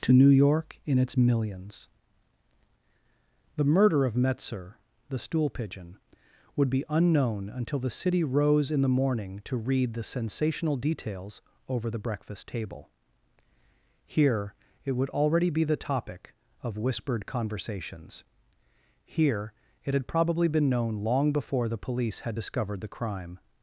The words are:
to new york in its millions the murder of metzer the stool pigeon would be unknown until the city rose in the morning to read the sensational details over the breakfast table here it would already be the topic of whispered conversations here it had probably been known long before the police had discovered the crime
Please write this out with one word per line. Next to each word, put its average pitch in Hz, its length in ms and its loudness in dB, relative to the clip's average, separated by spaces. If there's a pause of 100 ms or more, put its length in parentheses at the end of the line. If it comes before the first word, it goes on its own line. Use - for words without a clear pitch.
to 135 100 6
new 135 160 10
york 143 580 4
in 135 100 2
its 127 180 0
millions 110 720 0 (1700)
the 151 80 0
murder 160 400 6
of 120 120 0
metzer 117 580 -2 (360)
the 131 100 -4
stool 156 320 0
pigeon 95 480 -10 (560)
would 139 160 4
be 131 180 0
unknown 139 640 2
until 127 260 -4
the 123 140 -2
city 180 320 0
rose 147 480 2
in 143 100 2
the 135 80 4
morning 120 540 0
to - 140 -4
read 123 360 0
the 117 100 -4
sensational 151 720 -2
details 107 680 -6 (260)
over 120 220 -2
the 107 80 -6
breakfast - 480 -8
table 107 420 -8 (1160)
here 117 480 0 (300)
it 135 80 -2
would 127 180 -2
already 156 400 2
be 156 120 0
the 151 140 0
topic - 560 -8 (300)
of 107 160 -4
whispered 120 480 -2
conversations 104 960 -6 (840)
here 110 480 -2 (320)
it 139 80 -2
had 135 140 0
probably 165 400 0
been 151 200 2
known 117 360 0
long 131 280 2
before 127 380 0
the 113 80 -2
police 120 440 -2
had 113 140 -6
discovered 104 460 -4
the 101 80 -8
crime 92 540 -6 (220)